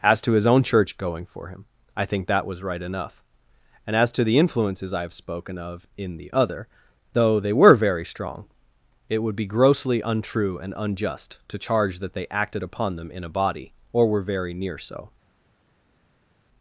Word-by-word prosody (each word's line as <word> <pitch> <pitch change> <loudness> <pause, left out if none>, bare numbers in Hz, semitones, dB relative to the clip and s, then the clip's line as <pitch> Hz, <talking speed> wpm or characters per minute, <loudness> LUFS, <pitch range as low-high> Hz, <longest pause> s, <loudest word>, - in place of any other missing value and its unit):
As 110 - +6
to 120 - 0
his 110 0 +4
own 130 +3 +7
church 115 -5 +2
going 85 -2 -6
for - - -14
him, - - -16 0.3
I - - -1
think 100 -3 -3
that 100 +1 0
was 95 -1 -9
right 90 -2 -5
enough: 90 +1 -8 0.6
and 110 - -3
as 120 +1 +4
to 120 - +2
the 115 +4 +4
influences 100 - 0
I 85 - -2
have 85 -1 -8
spoken 85 +3 -8
of 85 +1 -11
in 95 -4 -9
the - - -16
other, - - 0 0.5
though 110 -2 +4
they 105 0 -2
were 125 - +11
very 100 -7 0
strong, - - -9 0.6
it 110 - 0
would 110 -2 -3
be 110 - -3
grossly 125 +3 +3
untrue 110 -3 -2
and 95 +2 -10
unjust 105 -2 -5
to - - -8
charge 100 -5 0
that 95 -1 -8
they 90 - -5
acted 105 -1 -2
upon 100 +1 -4
them 85 -1 -11
in 90 -1 -11
a 85 - -9
body, 95 +2 -3 0.2
or 120 -1 +5
were 105 -2 0
very 90 -3 -4
near 90 -4 -6
so. - - -12
100 Hz, 190 wpm, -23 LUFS, 90-110 Hz, 0.6 s, were